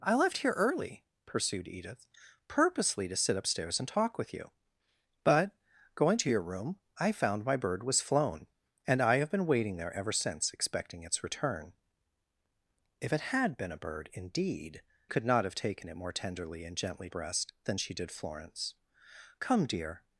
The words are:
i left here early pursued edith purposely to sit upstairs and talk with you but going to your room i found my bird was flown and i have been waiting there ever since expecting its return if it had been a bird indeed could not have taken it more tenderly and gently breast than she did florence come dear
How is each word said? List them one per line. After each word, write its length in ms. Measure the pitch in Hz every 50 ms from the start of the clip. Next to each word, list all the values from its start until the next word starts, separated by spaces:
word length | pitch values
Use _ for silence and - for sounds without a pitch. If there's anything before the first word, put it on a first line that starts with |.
i 140 | - 190 226
left 240 | 262 349 381 - -
here 140 | - 262 -
early 500 | - 190 247 370 294 - - - - _ _ _ _ _
pursued 400 | - - 117 - - - 92 85
edith 400 | 87 90 92 87 95 123 _ - _ _ - - - - _ _
purposely 600 | - - 285 311 359 359 - 214 - - - 98
to 80 | 87 92
sit 220 | - - - 101
upstairs 420 | 95 - - - - 82 82 - -
and 80 | -
talk 300 | - - 208 220 233 -
with 160 | - 113 - -
you 160 | - - - _ _ _ _ _ _ _ _ _ _ _ _ _ _ _
but 280 | 151 147 151 190 202 _ _ _ _ _ - - _ _
going 220 | - 151 160 214 240
to 100 | - 143
your 120 | 117 104
room 380 | 85 85 92 107 113 147 196 _ _ _ _
i 140 | - 165 214
found 340 | 208 - - 107 101 104 107
my 100 | 135 135
bird 280 | 131 - 95 90 92 113
was 180 | 131 127 -
flown 460 | - - 139 143 151 113 80 - - _ _ _ _ _ _ _ _
and 140 | - 131 127
i 160 | 127 110 120
have 120 | 135 151 151
been 160 | - 196 185
waiting 320 | 160 139 117 113 104 95
there 160 | 85 85 85 -
ever 180 | 98 95 110
since 420 | 101 - - 113 82 76 - - -
expecting 500 | - - - - 87 80 - - 87 82
its 200 | 85 - - -
return 500 | 82 - - - 139 107 78 - - - _ _ _ _ _ _ _ _ _ _ _ _ _ _ _ _ _ _ _ _ _ _ _ _ _
if 140 | - - 156
it 180 | 151 - -
had 260 | - 262 262 208 127
been 140 | - 98 87
a 60 | 80
bird 320 | - - 82 78 78 76 - -
indeed 680 | - 90 92 - 165 185 190 120 76 76 80 82 - _ _ _ _ _
could 180 | _ - 139 110
not 200 | 123 123 117 98
have 100 | 98 -
taken 340 | - - 107 95 - - 85
it 80 | 80
more 160 | 85 90 90 -
tenderly 520 | - - 98 90 90 87 80 82 82 82
and 120 | 85 87
gently 320 | - - 92 90 - 95 85
breast 440 | - 90 80 82 87 - - - _ _ _
than 140 | - 104
she 160 | 92 - - 90
did 180 | - 90 80
florence 640 | - - - 87 76 76 80 - _ - - - - _ _ _ _ _ - - - - - - - _
come 260 | - - 262 220 160
dear 380 | 117 - 87 80 78 85 - _ _ _